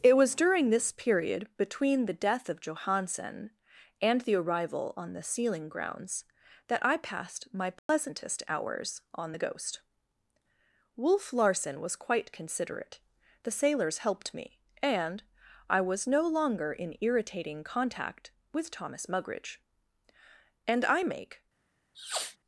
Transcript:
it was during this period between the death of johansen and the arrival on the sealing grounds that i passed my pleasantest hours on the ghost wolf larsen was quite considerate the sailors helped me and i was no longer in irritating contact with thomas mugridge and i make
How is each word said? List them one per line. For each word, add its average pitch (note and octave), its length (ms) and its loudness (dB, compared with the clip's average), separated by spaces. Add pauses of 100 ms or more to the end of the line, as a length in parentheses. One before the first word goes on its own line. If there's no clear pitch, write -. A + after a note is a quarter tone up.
it B3+ 140 12
was C4 180 6
during E4 360 4
this A#3 200 2
period F#3+ 560 0 (100)
between C4 480 2
the F#3 80 -2
death G#3 340 0
of D#3 140 -6
johansen F#3+ 880 -4 (520)
and A#3+ 200 4
the A3 140 2
arrival E3+ 600 0
on F3 160 -8
the F3 120 -8
sealing F#3 440 -2
grounds - 560 -6 (440)
that - 180 0
i C#4 120 4
passed - 540 -10
my F#3+ 180 -2
pleasantest - 760 -2
hours - 540 -4 (120)
on E3 200 -6
the E3 80 -8
ghost - 420 -6 (1120)
wolf F4 380 2
larsen F#3 480 2
was F3 140 -4
quite - 360 -2
considerate - 680 -8 (440)
the A#3 80 -4
sailors B3 480 2
helped - 340 -2
me - 260 -14 (240)
and G3 400 0 (480)
i F#3 100 4
was F#3 280 0
no D4 180 4
longer C#4+ 460 0
in E3+ 280 -8
irritating G3+ 640 -2
contact - 680 -4 (200)
with D#4 180 -4
thomas - 380 -10
mugridge - 540 -6 (1040)
and A#3+ 180 2
i E4+ 200 2
make - 400 -6 (1040)